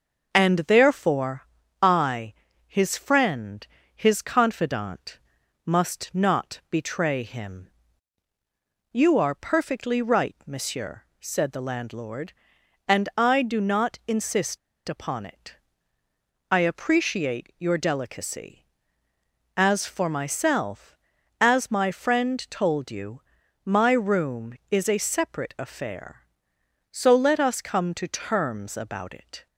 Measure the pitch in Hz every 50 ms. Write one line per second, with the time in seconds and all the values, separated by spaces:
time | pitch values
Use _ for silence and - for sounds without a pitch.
0 | _ _ _ _ _ _ _ 196 190 185 185 170 160 - 214 233 262 285 277 -
1 | - 175 147 135 131 131 131 131 _ _ _ _ _ _ _ _ - 185 180 170
2 | 147 135 123 117 113 117 _ _ _ _ _ _ _ _ - 202 196 - - -
3 | - - 277 277 262 208 147 120 107 101 101 104 - _ _ _ _ _ _ _
4 | - 214 208 - - - - 247 233 233 - - 175 139 131 110 104 98 90 -
5 | _ - - _ _ _ _ _ _ _ _ _ _ 165 170 175 175 - - _
6 | - - - 185 196 196 170 123 - _ - - _ _ - 160 - - - -
7 | 175 156 139 131 120 - - 123 104 98 92 92 92 _ _ _ _ _ _ _
8 | _ _ _ _ _ _ _ _ _ _ _ _ _ _ _ _ _ _ - 226
9 | 285 349 320 220 151 143 143 _ - - - 320 - - 277 220 - 247 240 240
10 | 240 220 240 202 143 - - _ - - 139 127 - - - 131 110 78 - -
11 | _ _ _ _ - - - - 156 139 - 135 127 131 127 123 120 113 - 113
12 | 117 107 110 127 160 190 _ _ _ _ _ _ _ _ _ _ _ - 196 202
13 | 202 - _ - 233 240 262 277 269 220 240 220 196 196 202 208 226 240 - -
14 | _ - 226 220 - - - 214 165 - - _ _ _ _ _ _ - 120 -
15 | - - 135 117 101 92 - _ _ - - _ _ _ _ _ _ _ _ _
16 | _ _ _ _ _ _ _ _ _ _ 185 180 175 170 - - - - 320 339
17 | 320 - - 202 156 131 120 120 - _ _ _ 175 170 175 165 147 170 147 139
18 | 127 - - - - - - - 52 50 - _ _ _ _ _ _ _ _ _
19 | _ _ _ _ _ _ _ _ _ _ _ 180 190 196 202 196 - - - -
20 | 185 165 156 139 139 143 - - - 320 294 220 131 101 104 - - - _ _
21 | _ _ _ _ _ _ _ _ 214 240 254 262 - - 214 196 190 190 180 -
22 | - 247 240 240 247 254 262 254 - _ - - 214 175 151 147 127 - 113 98
23 | 98 104 113 135 _ _ _ _ _ _ _ _ _ 190 196 208 226 240 254 247
24 | 202 196 208 185 160 139 123 117 113 117 120 - _ _ 208 196 190 226 208 214
25 | - - - - 330 _ - - 127 - - - 131 - - - 143 113 95 -
26 | - 64 - _ _ _ _ _ _ _ _ _ _ _ _ _ _ _ - -
27 | - 254 247 254 254 277 302 302 285 262 240 - - - - 196 175 175 170 -
28 | 180 - - - - - 226 196 160 127 110 104 101 95 - 110 110 107 104 98
29 | 92 90 - - _ _ - - _ _ _